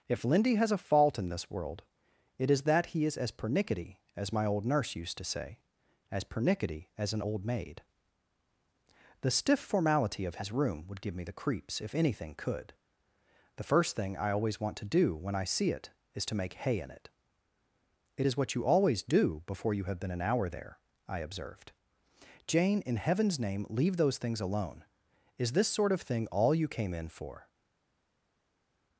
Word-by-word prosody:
"If 120 -1 -1
Lindy 210 - +5
has 220 0 +3
a 210 - +4
fault 150 -5 +5
in 95 -5 -3
this 85 0 -6
world, - - -7 0.5
it 130 +1 0
is 140 -1 +4
that 155 +3 +4
he 155 -3 0
is 155 -1 -1
as 125 -3 -2
pernickety, 100 - -2
as 100 +1 -5
my 110 -1 +1
old 105 0 0
nurse 140 0 +1
used 85 +1 -6
to - - -9
say - - -5 0.5
as 100 0 -3
pernickety 110 - -1
as 105 -1 -1
an 110 - -2
old 105 -1 -3
maid. 120 -1 -5 1.4
The 130 - +1
stiff 280 - +5
formality 150 - +2
of 90 -1 -5
his 105 -1 -6
room 115 - -1
would 100 0 -11
give - - -6
me 90 - -7
the - - -10
creeps, - - -3
if 110 +5 -9
anything 115 - 0
could. - - -6 0.8
The - - -7
first - - +4
thing 95 -1 -4
I 105 0 -1
always 105 +1 0
want 105 -1 -4
to - - -10
do 165 - +3
when 95 +6 -5
I 95 -1 -1
see 95 - +2
it - - -7 0.2
is - - -2
to - - -3
make 95 -3 -3
hay - - -1
in - - -11
it." - - -19 1.1
"It 135 - +1
is 135 -3 +2
what 140 -2 0
you 120 - -2
always 170 - +5
do 75 -1 +3
before 105 +2 -2
you 100 -1 -2
have 95 -1 -4
been 95 +1 -6
an 90 -1 -5
hour 110 +1 +1
there," - - -12 0.3
I - - -4
observed. - - -10 0.7
"Jane, 190 +5 +3
in 125 -6 -2
Heaven's 180 - +2
name 100 -3 -3
leave 155 - +2
those 140 -6 +3
things 115 -3 -3
alone! 95 -7 -4 0.5
Is 120 -2 0
this 205 - +4
sort 205 -1 +3
of 185 - 0
thing 115 -4 -2
all 110 +9 +4
you 160 -1 +1
came 110 -8 -4
in 80 -1 -6
for?" - - -13
115 Hz, 190 wpm, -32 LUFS, 100-150 Hz, 1.4 s, Lindy